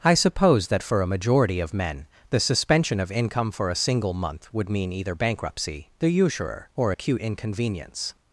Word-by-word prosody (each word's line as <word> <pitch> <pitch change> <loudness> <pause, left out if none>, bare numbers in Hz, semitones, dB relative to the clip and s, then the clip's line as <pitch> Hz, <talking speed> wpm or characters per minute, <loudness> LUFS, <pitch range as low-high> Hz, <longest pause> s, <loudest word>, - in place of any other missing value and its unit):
I 170 +1 +7
suppose 170 - +5
that 95 -3 +1
for 105 -4 0
a 90 - -1
majority 95 +1 +2
of 85 -2 -4
men 80 -7 -4 0.2
the - - +3
suspension 155 -9 +3
of 95 0 -3
income 115 0 -1
for 95 -1 -3
a 90 - -2
single 115 -4 +1
month 85 -2 -6
would 105 -3 -3
mean 95 -3 -2
either 95 -1 -5
bankruptcy, 80 -7 -3
the 165 - +3
usurer, 180 -2 0
or - - +1
acute - - -1
inconvenience. 110 -5 -4
105 Hz, 180 wpm, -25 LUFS, 90-120 Hz, 0.2 s, I